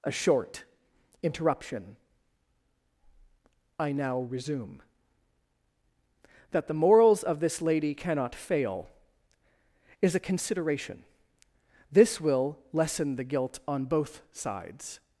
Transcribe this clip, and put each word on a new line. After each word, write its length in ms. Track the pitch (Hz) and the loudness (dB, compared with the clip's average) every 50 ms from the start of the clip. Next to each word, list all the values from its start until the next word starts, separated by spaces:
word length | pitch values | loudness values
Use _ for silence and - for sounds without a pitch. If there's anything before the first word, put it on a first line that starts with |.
| - | -4
A 80 | 131 | -4
short 540 | - - - 190 151 123 - - - - - _ _ _ _ _ _ _ _ _ _ _ - | -6 0 2 2 2 2 0 -4 -14 -18 -20 _ _ _ _ _ _ _ _ _ _ _ -4
interruption. 720 | 165 143 - 160 160 135 - - - 131 107 87 98 110 _ _ _ _ _ _ _ _ _ _ _ _ _ _ _ _ _ _ _ _ _ _ - - - - - _ _ _ _ _ _ _ _ _ - | -4 -4 0 0 0 0 0 -6 -10 -10 -10 -12 -14 -20 _ _ _ _ _ _ _ _ _ _ _ _ _ _ _ _ _ _ _ _ _ _ -20 -20 -20 -20 -20 _ _ _ _ _ _ _ _ _ -6
I 120 | 151 147 | -4 -2
now 280 | 143 143 139 131 127 127 | -2 -2 -2 -2 -2 -2
resume. 600 | 127 120 131 127 131 147 151 135 110 95 - - - _ _ _ _ _ _ _ _ _ _ _ _ _ _ _ _ _ _ _ _ _ _ _ _ _ _ _ - _ - - - _ | -4 -4 -6 -6 -4 -4 -6 -6 -6 -10 -14 -18 -20 _ _ _ _ _ _ _ _ _ _ _ _ _ _ _ _ _ _ _ _ _ _ _ _ _ _ _ -20 _ -20 -20 -14 _
That 160 | - 165 151 | -4 -2 -2
the 60 | - 156 | -2 0
morals 500 | 156 160 180 214 226 226 226 208 - - | 2 6 8 8 10 10 8 6 4 2
of 160 | 180 160 147 | -2 0 0
this 220 | 165 160 - - | 0 -2 -2 0
lady 320 | 170 160 160 156 151 151 143 | 0 0 2 2 0 -2 -4
cannot 420 | - - 180 160 143 127 120 - | -4 -4 -2 -2 0 -2 -4 -6
fail, 540 | - - - 185 147 131 104 95 90 - - - _ _ _ _ _ _ _ _ _ _ _ _ _ _ _ _ _ _ _ - _ | -12 -4 -2 0 0 0 -2 -4 -6 -10 -12 -20 _ _ _ _ _ _ _ _ _ _ _ _ _ _ _ _ _ _ _ -4 _
is 140 | - 185 160 | 0 2 2
a 40 | 185 | 0
consideration 840 | - - 190 165 - - 214 180 165 156 147 135 - - 95 85 - _ _ _ _ _ _ _ - _ _ _ _ _ _ - - _ | -2 -2 -4 -2 -2 -4 -4 -2 0 -2 -2 -2 -4 -12 -14 -16 -18 _ _ _ _ _ _ _ -20 _ _ _ _ _ _ -20 -20 _
this 300 | 143 190 233 - - - | 6 6 6 6 6 -2
will 360 | 160 156 135 127 131 143 147 - - _ | 0 2 2 2 0 -2 -4 -10 -16 _
lessen 460 | - 160 160 156 - - 156 143 131 | 0 0 0 0 0 -4 -4 -4 -4
the 80 | 123 127 | -6 -6
guilt 340 | 127 147 135 127 131 - - _ | -4 -2 -2 -2 -4 -6 -10 _
on 180 | - 143 135 131 | -4 -4 -4 -2
both 360 | 131 165 156 147 - - - - _ | 0 0 0 0 -2 -8 -20 -20 _
sides. 680 | _ - - 123 101 95 85 85 - - - - - - _ _ _ _ | _ -8 -8 -6 -6 -6 -10 -12 -16 -16 -16 -16 -16 -18 _ _ _ _